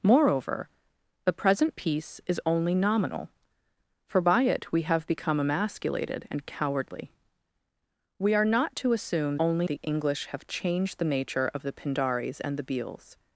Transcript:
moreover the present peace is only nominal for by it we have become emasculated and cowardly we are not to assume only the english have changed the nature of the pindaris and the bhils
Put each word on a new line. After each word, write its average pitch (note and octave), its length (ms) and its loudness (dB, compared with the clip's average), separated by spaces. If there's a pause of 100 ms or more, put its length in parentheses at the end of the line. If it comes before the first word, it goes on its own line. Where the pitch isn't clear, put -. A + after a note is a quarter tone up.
moreover G3+ 640 4 (560)
the F3+ 80 2
present G#3 420 4
peace - 500 -4
is F3 200 -2
only E3 280 2
nominal G3 560 0 (800)
for F#3 140 2
by F3+ 220 4
it - 280 -2
we E3 120 0
have E3 220 0
become D#3 340 0
emasculated D3 920 -2
and C#3+ 140 -6
cowardly - 680 -6 (1040)
we G#3 160 0
are G#3+ 120 2
not A3+ 320 2
to B3 160 0
assume D3+ 460 -2
only E3 280 2
the D3 160 -4
english D3+ 440 -2
have - 200 -10
changed F#3 520 -2
the E3+ 60 0
nature C3+ 480 -2
of C#3 100 -8
the C#3 100 -4
pindaris C3 680 -2
and C#3+ 140 -2
the C#3+ 60 -6
bhils A#2+ 540 -8 (180)